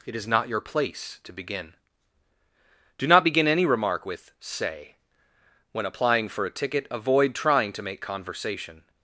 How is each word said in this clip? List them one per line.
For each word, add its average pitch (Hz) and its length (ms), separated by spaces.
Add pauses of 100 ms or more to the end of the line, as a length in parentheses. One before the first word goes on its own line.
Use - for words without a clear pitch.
It 113 100
is 107 120
not 113 220
your 110 120
place - 600
to 92 100
begin. 90 420 (1200)
Do - 100
not 175 160
begin 160 240
any 165 180
remark 110 400
with 90 340
"Say." 78 560 (760)
When 107 140
applying 117 420
for 101 180
a 90 40
ticket 139 400
avoid 131 460
trying 127 380
to 104 80
make 98 200
conversation. 92 840 (200)